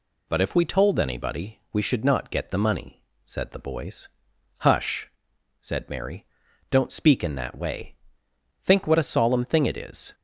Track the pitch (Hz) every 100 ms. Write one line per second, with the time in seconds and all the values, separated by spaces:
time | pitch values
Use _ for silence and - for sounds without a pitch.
0 | _ _ _ 82 95 180 170 - 202 147
1 | 67 62 62 71 98 - _ 104 - 113
2 | 127 120 - 76 - 98 107 92 - -
3 | _ _ - - 64 - 69 62 82 -
4 | - _ _ _ _ _ 151 104 - -
5 | - _ _ _ _ _ - 76 - 67
6 | 60 92 _ _ _ _ _ 135 131 -
7 | 156 135 80 69 62 69 82 55 - -
8 | - _ _ _ _ _ - 190 156 156
9 | 147 135 117 123 123 160 120 - - -
10 | - -